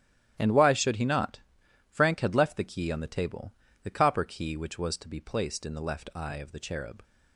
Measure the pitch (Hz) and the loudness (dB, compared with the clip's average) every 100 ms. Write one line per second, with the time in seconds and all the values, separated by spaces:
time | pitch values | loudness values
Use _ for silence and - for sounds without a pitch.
0 | _ _ _ - 110 120 151 131 - 110 | _ _ _ 0 4 8 6 6 0 0
1 | 123 143 - - _ _ _ _ _ - | 0 0 -2 -8 _ _ _ _ _ 2
2 | 156 165 104 117 151 - 95 - 85 78 | 2 4 0 4 2 0 -6 -4 -2 -2
3 | 80 - 87 - 87 _ _ _ 101 - | -4 -4 -4 -6 -14 _ _ _ -14 4
4 | 151 95 85 - 80 78 80 - 87 - | 4 4 -4 -4 -6 -4 -6 -4 -4 -4
5 | 80 78 - 113 78 - 80 78 80 76 | -8 -12 -6 -4 -2 -4 -8 -4 -4 -6
6 | - 87 78 71 71 - - 85 60 - | -8 -10 -8 -8 -10 -12 -6 -6 -8 -14
7 | _ _ _ | _ _ _